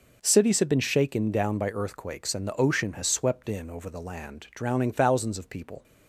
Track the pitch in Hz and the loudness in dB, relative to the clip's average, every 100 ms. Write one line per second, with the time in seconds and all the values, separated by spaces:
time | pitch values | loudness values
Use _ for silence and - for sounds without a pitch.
0 | _ _ - 208 214 202 156 143 - 143 | _ _ 4 6 6 2 2 2 2 2
1 | 139 113 107 104 104 104 101 104 101 - | 2 0 0 2 0 0 -2 -2 -6 -6
2 | 90 69 - 98 98 - 135 - 107 87 | -10 -8 -6 -6 -6 2 2 2 -2 -4
3 | 85 - 127 - - 101 82 85 90 85 | -2 0 0 -2 -6 -6 -8 -10 -10 -10
4 | 87 85 73 73 - - 120 127 123 117 | -10 -10 -12 -14 -16 -6 -2 0 0 4
5 | 127 127 110 98 - 92 - - _ _ | 4 4 0 -4 -8 -12 -12 -14 _ _